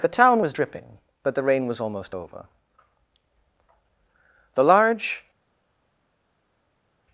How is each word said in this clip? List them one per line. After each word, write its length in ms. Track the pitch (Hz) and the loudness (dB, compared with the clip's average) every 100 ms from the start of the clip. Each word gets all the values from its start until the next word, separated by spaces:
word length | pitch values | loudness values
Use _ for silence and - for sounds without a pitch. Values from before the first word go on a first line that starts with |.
The 60 | 170 | -2
town 340 | - 254 233 | 4 4 4
was 140 | 165 | 0
dripping, 480 | 139 135 - 120 107 _ _ | -4 -6 -6 -20 -20 _ _
but 100 | 139 | -4
the 100 | 127 | -2
rain 220 | 135 135 | 0 0
was 160 | 127 113 | -2 -6
almost 340 | 110 101 92 | -6 -8 -10
over. 340 | 92 82 - - _ _ _ _ _ _ _ _ _ _ _ _ _ _ _ _ _ _ _ _ | -12 -14 -18 -20 _ _ _ _ _ _ _ _ _ _ _ _ _ _ _ _ _ _ _ _
The 100 | - | 0
large 600 | 143 190 220 226 - - _ _ _ _ _ _ _ _ _ _ _ _ _ _ _ _ _ _ _ | 4 6 4 0 -6 -10 _ _ _ _ _ _ _ _ _ _ _ _ _ _ _ _ _ _ _